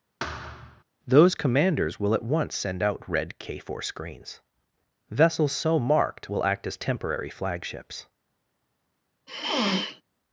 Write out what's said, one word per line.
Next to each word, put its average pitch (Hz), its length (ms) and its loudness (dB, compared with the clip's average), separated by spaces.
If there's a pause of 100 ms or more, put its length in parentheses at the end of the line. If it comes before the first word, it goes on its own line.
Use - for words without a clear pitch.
(1080)
Those 151 260 8
commanders 127 680 2
will 104 140 4
at - 100 0
once 123 320 -2
send 92 280 -2
out 104 240 0
red 82 320 -2
K 78 180 -10
four - 240 -8
screens. - 580 -12 (720)
Vessels 147 420 4
so 160 280 0
marked 123 520 0
will 101 180 -2
act 98 220 0
as - 100 -6
temporary 82 520 -4
flagships. - 760 -8 (2250)